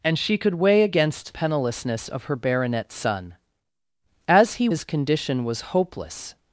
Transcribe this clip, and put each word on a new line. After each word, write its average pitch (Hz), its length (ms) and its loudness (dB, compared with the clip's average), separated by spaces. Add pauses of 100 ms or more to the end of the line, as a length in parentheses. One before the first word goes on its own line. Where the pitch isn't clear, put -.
And 160 140 2
she 214 200 -2
could 196 180 0
weigh 196 280 4
against 160 520 0
pennilessness 131 760 -2
of - 160 -8
her 143 120 -4
baronet 123 560 -2
son. 92 440 -4 (920)
As 202 260 6
he 240 140 0
his 175 180 0
condition 143 600 0
was 117 280 -6
hopeless. 180 640 -4 (180)